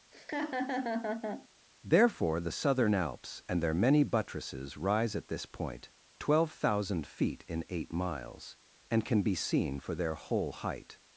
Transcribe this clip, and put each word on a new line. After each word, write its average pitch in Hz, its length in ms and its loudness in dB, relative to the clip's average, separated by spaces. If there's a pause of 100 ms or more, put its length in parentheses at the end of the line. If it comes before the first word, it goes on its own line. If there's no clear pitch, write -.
(1800)
Therefore 104 560 4
the 85 120 -2
Southern 123 420 2
Alps 82 540 -2
and 87 140 0
their 80 120 2
many 135 300 6
buttresses 73 720 -2
rise 101 380 0
at 85 140 -4
this - 180 -6
point 64 440 -8 (280)
twelve 156 340 2
thousand 104 540 0
feet - 420 -2
in 82 220 -2
eight 82 220 -4
miles, 76 640 -4 (340)
and 113 160 2
can 110 160 2
be 90 140 2
seen 78 420 0
for 87 160 -6
their 80 220 0
whole 92 360 -2
height. 67 460 -8 (180)